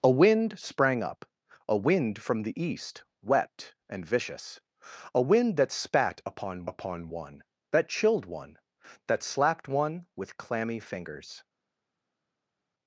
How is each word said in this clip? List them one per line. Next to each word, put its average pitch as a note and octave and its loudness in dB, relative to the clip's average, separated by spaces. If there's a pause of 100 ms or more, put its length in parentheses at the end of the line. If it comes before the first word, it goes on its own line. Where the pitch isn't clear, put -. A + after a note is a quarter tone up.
A C3 8
wind G#3+ 6
sprang C3 0
up, - -8 (400)
a G#2+ 2
wind A#2+ 2
from A2+ -2
the G#2+ -6
East, - -6 (180)
wet - -2 (120)
and F#2+ -8
vicious, E2 -4 (540)
a B2+ 4
wind G#3 4
that C#3 4
spat - 0
upon F#2 -8
upon E2+ -8
one, D2 -10 (260)
that D#3+ 2
chilled G#3+ 2
one, D#2 -12 (480)
that A2+ 0
slapped D3+ 0
one D3+ -2 (100)
with F#2+ -10
clammy A2+ -4
fingers. E2 -12 (1400)